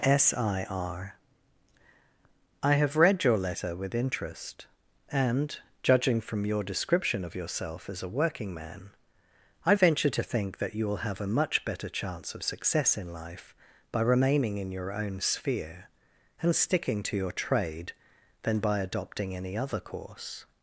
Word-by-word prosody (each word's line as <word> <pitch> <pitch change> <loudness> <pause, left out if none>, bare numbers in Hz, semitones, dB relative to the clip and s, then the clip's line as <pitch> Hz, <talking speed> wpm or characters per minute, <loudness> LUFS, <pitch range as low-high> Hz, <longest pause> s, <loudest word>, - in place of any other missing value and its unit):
S 140 +1 +7
I 100 -6 -1
R, 95 0 -6 1.5
I 145 +1 +5
have 145 0 +3
read 175 +4 +7
your 120 -5 +5
letter 90 -3 -3
with 95 +3 -6
interest; 125 +2 -4 0.5
and, 135 +1 +1 0.3
judging 125 -2 +5
from 105 -1 -4
your 105 0 0
description 100 - +1
of 85 -1 -9
yourself 90 0 -5
as 95 -2 -7
a 95 - -5
working 120 - -1
man, 90 +5 -12 0.7
I 205 - +8
venture 170 -7 +6
to - - -1
think 100 -6 -3
that - - -3
you 110 0 -2
will 105 +1 -3
have 100 -2 -4
a 100 - -3
much 100 - +1
better - - -5
chance - - -5
of - - -8
success - - +3
in 85 - -7
life 85 +1 -12 0.3
by 115 - +1
remaining 125 -2 +3
in 95 -1 -5
your 95 +1 -5
own 100 -2 -4
sphere - - -2 0.5
and 170 0 +3
sticking 165 - +2
to 105 - -2
your 95 -2 -2
trade 80 +1 -2 0.5
than 110 -1 0
by 105 -1 +1
adopting 95 0 -4
any 95 +2 -6
other 130 +4 -2
course. - - -10
105 Hz, 155 wpm, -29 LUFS, 95-130 Hz, 1.5 s, I